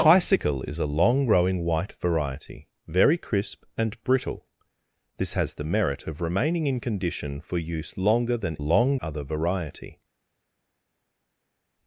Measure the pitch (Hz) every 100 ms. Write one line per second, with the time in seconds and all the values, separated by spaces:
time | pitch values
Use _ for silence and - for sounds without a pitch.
0 | 156 185 - - - 67 - 73 76 76
1 | 95 135 131 92 90 92 85 80 90 -
2 | 87 82 69 65 - 55 - _ - 85
3 | 113 170 - 101 104 - - - 113 -
4 | - 131 - 55 _ _ _ _ _ _
5 | _ - 95 98 80 - 76 104 82 69
6 | - 80 85 90 139 170 151 127 - 101
7 | 87 - 73 69 - 87 80 82 - -
8 | 95 117 120 120 90 78 73 90 127 139
9 | 80 76 69 78 82 95 78 - 50 -
10 | _ _ _ _ _ _ _ _ _ _
11 | _ _ _ _ _ _ _ _